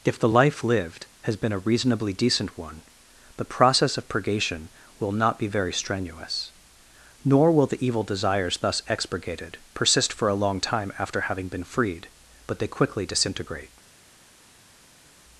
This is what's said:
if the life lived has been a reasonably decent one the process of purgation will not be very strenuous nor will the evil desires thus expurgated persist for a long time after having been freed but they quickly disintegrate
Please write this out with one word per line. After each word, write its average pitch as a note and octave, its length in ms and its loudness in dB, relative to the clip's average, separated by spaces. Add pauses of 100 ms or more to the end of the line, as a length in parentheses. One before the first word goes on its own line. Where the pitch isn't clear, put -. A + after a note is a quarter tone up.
if - 140 0
the B2 120 4
life B2 360 4
lived G#2 440 0 (160)
has A2+ 120 -2
been A2 160 -2
a G2 80 -4
reasonably A2 540 2
decent A2+ 440 0
one D#2+ 260 -12 (520)
the - 80 -8
process C3 540 2
of B2 100 -10
purgation G2+ 640 -2 (320)
will G2+ 100 -2
not A2 280 0
be A2 80 -2
very G2 260 -2
strenuous - 800 -6 (760)
nor C#3 260 6
will D3 160 6
the - 180 -2
evil A#2 200 0
desires G2 540 0
thus G2+ 300 -2
expurgated F2 680 -6 (180)
persist - 380 2
for G#2+ 160 0
a G2+ 120 2
long G2 200 2
time G2+ 360 -4
after G2 240 -2
having F#2+ 280 -4
been F2+ 160 -6
freed F#2+ 420 -2 (400)
but G#2+ 120 -6
they G#2+ 80 -2
quickly - 380 0
disintegrate - 680 -4 (1700)